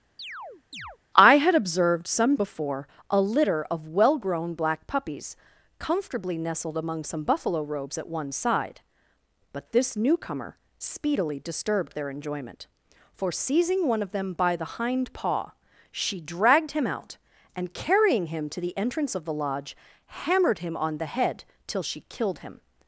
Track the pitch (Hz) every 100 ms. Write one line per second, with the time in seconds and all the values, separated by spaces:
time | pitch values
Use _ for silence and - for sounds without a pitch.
0 | _ - - - 784 381 _ - 960 587
1 | _ - 208 285 311 330 190 165 170 170
2 | 175 - 233 285 202 - 147 139 139 -
3 | _ 202 196 240 262 156 - 165 156 170
4 | 233 302 190 170 170 165 156 156 - 277
5 | - 147 - - _ _ _ _ - 359
6 | - 240 180 165 165 160 160 156 165 160
7 | 151 160 151 269 214 170 147 147 143 -
8 | - 160 143 139 240 180 101 - _ _
9 | _ _ _ _ _ 143 - 240 262 208
10 | 233 339 - 143 98 - _ _ - -
11 | 302 269 160 139 151 160 - 208 147 -
12 | 143 139 147 147 120 - - _ _ _
13 | _ _ 185 - - 294 339 381 320 220
14 | 196 196 190 170 180 175 160 - 233 254
15 | 254 - 190 135 78 _ _ _ _ -
16 | - 190 156 170 220 302 311 302 226 127
17 | - - _ _ _ - 180 - - 392
18 | 427 233 160 160 151 - 175 196 226 311
19 | 294 180 160 151 147 139 143 - - _
20 | _ - - 370 349 214 175 160 156 151
21 | 156 233 202 113 - _ - 196 170 -
22 | _ - 214 175 107 - _ _